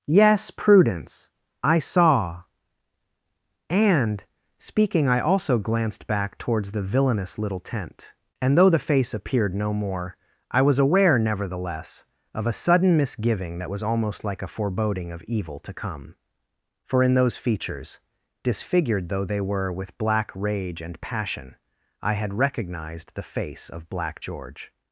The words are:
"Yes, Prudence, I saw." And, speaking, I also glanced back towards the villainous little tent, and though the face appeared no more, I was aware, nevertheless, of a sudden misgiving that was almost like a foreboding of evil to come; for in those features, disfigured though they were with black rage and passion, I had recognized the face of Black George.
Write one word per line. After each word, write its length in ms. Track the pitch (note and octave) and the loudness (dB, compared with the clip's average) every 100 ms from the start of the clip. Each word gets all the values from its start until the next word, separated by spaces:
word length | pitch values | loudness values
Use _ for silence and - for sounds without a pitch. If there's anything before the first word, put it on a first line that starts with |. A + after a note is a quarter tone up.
| - | 4
"Yes, 440 | E3+ G#3+ G#3+ - | 6 6 4 0
Prudence, 760 | - - G3+ C3 F2 C#2 - - _ _ _ | -2 8 8 8 2 -8 -14 -16 _ _ _
I 160 | C#3 E3 | 2 2
saw." 640 | - F#3 E3+ B2+ F2 E2+ - _ _ _ _ _ _ _ _ _ _ _ _ | 2 4 4 4 0 -6 -16 _ _ _ _ _ _ _ _ _ _ _ _
And, 560 | F#3 A3 D#3+ A2+ G#2 - _ _ _ | 2 4 4 2 -2 -8 _ _ _
speaking, 500 | - - G#3+ E3 C#3 | -4 0 2 2 2
I 120 | B2 | 2
also 400 | D3 F#3+ - A#2+ | 2 0 2 0
glanced 480 | G#2 A2+ A2+ - - | 0 0 -2 -4 -4
back 300 | G#2 G2+ - | -2 -2 -6
towards 340 | - A2 G2 | -2 -2 -2
the 100 | G#2 | -4
villainous 560 | G2 B2 C3+ G#2+ F#2 - | -2 2 2 0 -4 -4
little 220 | G#2 F#2+ | -4 -4
tent, 540 | - A2+ F2 - - _ _ _ | -6 -8 -8 -14 -20 _ _ _
and 160 | C3 C#3+ | 2 6
though 120 | F#3+ | 6
the 100 | E3 | 4
face 340 | - C#3 B2+ | 2 0 0
appeared 400 | A2 - B2+ G#2 | -4 -2 0 0
no 200 | G2 G#2+ | 0 -2
more, 440 | G#2 G2+ F#2 F2+ - _ _ _ | -2 -2 -4 -6 -12 _ _ _
I 140 | B2 | 2
was 160 | C#3 C3 | 4 4
aware, 400 | C#3 F#3 F#3+ B2+ | 4 4 4 4
nevertheless, 880 | A2 G2 G2 F2+ F2+ D#2+ - - _ _ _ | 2 0 -4 -4 -4 -6 -8 -14 _ _ _
of 140 | - A2 | -4 -2
a 60 | |
sudden 440 | - - F3 F#3 E3 | -2 2 4 4 4
misgiving 600 | C#3 - A#2 G#2 F2 F2 | 2 0 0 0 -4 -6
that 120 | E2 | -6
was 120 | G2 | -4
almost 420 | G#2+ A#2 G#2+ - | -2 0 -2 -4
like 180 | G#2+ G2 | -6 -6
a 60 | F#2+ | -8
foreboding 640 | - G#2 F#2 A2 F#2 F2 | -4 -4 -2 -2 -2 -6
of 100 | E2+ - | -8 -4
evil 300 | A#2 E2+ C#2+ | -4 -4 -10
to 140 | - | -12
come; 420 | - G#2 D2+ C#2 - _ _ _ _ _ _ _ | -8 -8 -8 -12 -20 _ _ _ _ _ _ _
for 160 | B2+ | 2
in 100 | B2+ | 4
those 240 | B2+ B2+ - | 4 2 0
features, 640 | B2+ A2 - C#2+ C2+ - _ _ _ _ | -2 -2 -4 -8 -10 -16 _ _ _ _
disfigured 680 | B2 A2 - F3+ C3+ G2+ F2 | -2 -2 0 0 2 -2 -2
though 160 | G2 F#2+ | -4 -2
they 160 | G#2 | -2
were 280 | G2 G2+ F#2+ | -2 -2 -2
with 280 | F2+ F#2 _ | -4 -8 _
black 340 | A2 A2 G#2+ | 0 0 -2
rage 460 | F#2+ G#2 G#2 F#2 E2 | -4 -4 -2 -4 -8
and 200 | E2 F2 | -10 -10
passion, 540 | - A2+ G#2+ - C2 C2 _ _ _ _ | -8 -8 -6 -10 -12 -20 _ _ _ _
I 140 | G#2 | -4
had 180 | G#2 G#2+ | -2 -4
recognized 840 | G2+ C#3 - F2+ F2 D#2 E2 - - | -2 -2 -2 -8 -8 -8 -10 -10 -12
the 60 | |
face 460 | - - E2 D2 - | -8 -8 -8 -8 -12
of 220 | E2+ D#2+ | -12 -8
Black 320 | F#2 D#2+ - | -6 -6 -8
George. 520 | - D#2+ C2 C#2+ - _ _ | -10 -10 -12 -14 -20 _ _